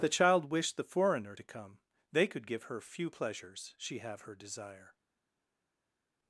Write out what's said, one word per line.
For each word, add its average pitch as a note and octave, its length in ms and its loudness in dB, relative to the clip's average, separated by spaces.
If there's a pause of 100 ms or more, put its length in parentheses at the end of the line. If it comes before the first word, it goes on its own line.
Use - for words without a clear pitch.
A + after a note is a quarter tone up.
The D#3 80 4
child F3+ 420 6
wished D#3+ 260 0
the C3+ 60 -4
foreigner C#3 520 2
to G#2+ 100 -14
come G2+ 360 -14 (300)
they E3 160 6
could C3+ 200 -8
give A2+ 180 -4
her A#2 160 -6
few E3+ 300 -6
pleasures G2+ 680 -8
she - 200 -8
have G#2+ 240 -10
her G#2 140 -14
desire. G2+ 580 -12 (1400)